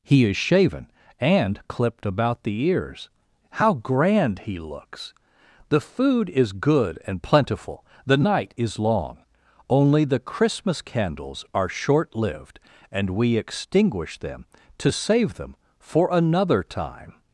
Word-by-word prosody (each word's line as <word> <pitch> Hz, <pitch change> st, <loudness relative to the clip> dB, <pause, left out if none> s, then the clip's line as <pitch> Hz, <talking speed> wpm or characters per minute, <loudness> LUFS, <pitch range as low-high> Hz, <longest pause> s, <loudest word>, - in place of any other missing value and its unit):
He 135 Hz, -4 st, +6 dB
is 100 Hz, -3 st, 0 dB
shaven, 170 Hz, -, +2 dB, 0.3 s
and 100 Hz, +2 st, +2 dB
clipped 120 Hz, -3 st, -3 dB
about 115 Hz, +5 st, -1 dB
the 110 Hz, +2 st, -4 dB
ears. 185 Hz, +3 st, -2 dB, 0.4 s
How 220 Hz, 0 st, +3 dB
grand 130 Hz, -, +1 dB
he 105 Hz, -4 st, -8 dB
looks! 80 Hz, -3 st, -13 dB, 0.6 s
The 150 Hz, 0 st, +3 dB
food 250 Hz, -3 st, 0 dB
is 125 Hz, -7 st, +1 dB
good 145 Hz, +10 st, +1 dB
and 95 Hz, -4 st, -7 dB
plentiful, -, -, 0 dB, 0.2 s
the 135 Hz, +1 st, +5 dB
night 195 Hz, +6 st, +1 dB
is 115 Hz, -6 st, -4 dB
long, 105 Hz, -, -1 dB, 0.5 s
only 140 Hz, +4 st, +5 dB
the 135 Hz, -3 st, 0 dB
Christmas 200 Hz, -, -1 dB
candles 75 Hz, -, -6 dB
are -, -, 0 dB
short 145 Hz, -3 st, 0 dB
lived 110 Hz, -2 st, -6 dB, 0.3 s
and 100 Hz, 0 st, -3 dB
we 115 Hz, +4 st, +1 dB
extinguish 190 Hz, -, -1 dB
them -, -, -11 dB, 0.3 s
to -, -, +2 dB
save 215 Hz, 0 st, +1 dB
them 70 Hz, 0 st, -14 dB, 0.2 s
for 165 Hz, +3 st, +1 dB
another 175 Hz, +1 st, +2 dB
time. -, -, -10 dB
130 Hz, 135 wpm, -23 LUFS, 105-170 Hz, 0.6 s, He